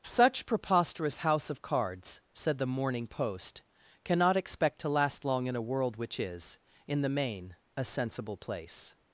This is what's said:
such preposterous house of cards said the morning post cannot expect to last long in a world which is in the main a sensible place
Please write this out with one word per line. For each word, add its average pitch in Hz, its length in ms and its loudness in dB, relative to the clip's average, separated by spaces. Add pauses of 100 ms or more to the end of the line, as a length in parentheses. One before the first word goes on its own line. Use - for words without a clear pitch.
such - 420 6
preposterous 175 720 2
house 156 320 2
of 143 120 -6
cards 98 600 -2 (120)
said 147 240 -2
the 131 80 0
morning 127 420 -2
post - 560 -4 (400)
cannot 180 320 4
expect - 460 0
to 156 80 -2
last 143 340 2
long 127 240 0
in 127 80 -2
a 120 60 -2
world 123 340 0
which 113 240 -6
is 90 400 -6 (280)
in 143 140 0
the 139 80 2
main 110 460 -4 (220)
a 131 60 -2
sensible 110 540 -4
place - 600 -8 (180)